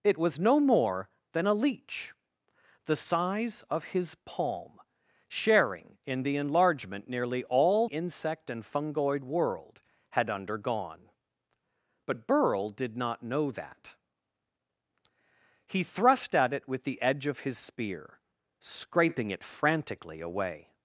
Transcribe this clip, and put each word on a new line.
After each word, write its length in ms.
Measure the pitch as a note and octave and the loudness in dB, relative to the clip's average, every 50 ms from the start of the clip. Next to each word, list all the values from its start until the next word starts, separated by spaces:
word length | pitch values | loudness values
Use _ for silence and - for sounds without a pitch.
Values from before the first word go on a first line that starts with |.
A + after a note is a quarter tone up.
| - | 4
It 140 | G#3 F#3+ | 4 2
was 220 | D3+ E3 F3 C#3 C#3+ | 4 2 0 0 2
no 200 | F3+ A3+ C#4 D4+ | 4 4 4 6
more 500 | D4 C4+ B3 E3 A#2+ G2+ F#2 F#2 G2 _ _ _ _ _ | 6 6 6 6 4 2 0 -2 -4 _ _ _ _ _
than 140 | - E3 F3 | -4 0 2
a 80 | G3+ G#3 | 2 2
leech, 600 | G#3 A#3 D4 - - _ - - - - - - _ _ _ _ _ _ _ _ _ _ _ _ _ _ | 2 2 0 -2 -2 _ -12 -12 -12 -12 -14 -18 _ _ _ _ _ _ _ _ _ _ _ _ _ _
the 100 | - D#3 | -2 -2
size 680 | - - - F3 E3+ F3 F3+ G3 G#3+ A#3 A#3 - - - _ | -2 0 -2 0 0 0 0 0 -2 -4 -4 -6 -12 -6 _
of 200 | - E3 - - | -4 -4 -4 -2
his 260 | - F#3 F3+ D#3+ - _ _ | -2 -2 -2 -2 -10 _ _
palm, 560 | - - - D#3+ C3 G#2 F2+ E2+ D2 - - - _ _ _ _ _ _ _ _ | -12 -6 -4 -4 -2 -4 -6 -10 -14 -20 -20 -20 _ _ _ _ _ _ _ _
sharing 720 | _ - - - A3 A3 G3+ D3 A2 F#2 E2 - - - _ _ | _ -8 -2 2 6 6 6 6 4 0 -8 -10 -20 -20 _ _
in 180 | C#3+ B2+ C3 | -4 -4 -2
the 160 | B2+ C#3+ C#3+ C#3+ | -2 -2 -2 -2
enlargement 720 | C#3+ C#3+ C#3+ E3+ F#3 F3+ D#3+ B2+ - F#2+ G2+ G2+ - - | -2 2 4 6 6 6 4 0 -6 -10 -10 -10 -8 -6
nearly 340 | B2 B2 B2 A#2+ B2+ B2+ B2+ | -4 -4 -2 -2 -2 -4 -4
all 460 | - B2 C3 D3 F3 G3+ G#3+ A#3 | 0 2 4 4 4 4 2 0
insect 640 | A3+ - D#3 F3 F3+ - - - D#3+ D#3+ _ _ - | 0 -2 -4 -6 -6 -8 -6 -6 -6 -6 _ _ -8
and 120 | A#2+ A#2 | -8 -8
fungoid 600 | G#2+ - - C#3+ D3 D3+ C#3+ D#3 C#3+ C#3 C#3+ C#3+ | -10 -6 -6 -4 -4 -2 -2 -2 0 0 -2 -2
world 580 | C3+ B2+ D3 F3 D#3+ A#2+ F#2+ E2 D2 - _ - _ _ _ _ _ _ | -4 -4 -2 0 0 0 -2 -4 -8 -18 _ -20 _ _ _ _ _ _
had 180 | - B2+ A#2+ A2 | 0 0 0 0
undergone, 800 | G#2 G2 G2 F#2+ G#2+ G#2+ G#2 B2+ A#2 G#2+ F#2 E2 D#2+ F2 - _ _ _ _ _ _ _ _ _ _ _ _ _ _ _ _ _ _ _ _ | -2 -6 -4 -6 -6 -4 -2 -4 -2 -2 -4 -8 -12 -16 -20 _ _ _ _ _ _ _ _ _ _ _ _ _ _ _ _ _ _ _ _
but 220 | - C3 A#2+ G#2+ | -4 -4 -4 0
Burl 420 | - C4+ D4+ C4 D3+ A2 F#2+ G2+ G#2+ | 2 2 4 4 4 2 2 -2 -4
did 280 | G2+ - C3 A#2+ G#2+ | -4 -4 -6 -4 -4
not 260 | A#2+ B2 A#2+ A2+ - | -4 -2 -4 -4 -6
know 280 | - A2+ B2 D3 D3+ C#3 | -6 -4 -2 0 -2 -2
that. 440 | A#2 - D#2 C#2+ - _ - - - _ _ _ _ _ _ _ _ _ _ _ _ _ _ _ _ _ _ _ _ _ _ _ _ _ _ _ _ _ _ _ _ _ _ | -4 -6 -10 -12 -16 _ -20 -20 -20 _ _ _ _ _ _ _ _ _ _ _ _ _ _ _ _ _ _ _ _ _ _ _ _ _ _ _ _ _ _ _ _ _ _
He 180 | _ - F#3+ | _ -2 -2
thrust 520 | E3+ - - - G#3+ B3 C4+ - - - - | -2 -2 -2 4 6 6 6 4 0 0 4
at 180 | D#3+ C3 B2 | 4 4 4
it 160 | C#3 C3 _ - | 2 -4 _ -4
with 160 | C3 B2+ _ | -6 -4 _
the 160 | C3+ B2 - | -6 -4 0
edge 260 | A#2+ B2+ C#3 C#3+ C3 | 0 0 0 0 -2
of 140 | D3 C3+ - | -4 -6 -4
his 160 | - C#3 A#2+ | -6 -6 -6
spear, 640 | - - - _ - A2+ G2+ F#2 D#2 C#2+ - - _ _ _ _ _ _ _ _ _ | -6 -12 -14 _ -6 -6 -6 -6 -8 -12 -18 -20 _ _ _ _ _ _ _ _ _
scraping 680 | - - - - - _ - E3+ E3+ E3 - C3+ A2+ G#2 | -18 -16 -14 -14 -14 _ 2 2 2 4 2 0 -2 -2
it 120 | F#2+ - | -4 -6
frantically 800 | - - - - - D3 D#3+ D#3+ D3 - G#2+ - - E2+ D#2+ D#2+ | -8 -16 -6 2 2 2 2 2 -2 -6 -10 -10 -10 -12 -10 -8
away. 520 | E2 E2+ F2 G2+ G2 F#2 D#2+ D2 - _ _ _ | -8 -6 -2 -2 -2 -2 -4 -10 -16 _ _ _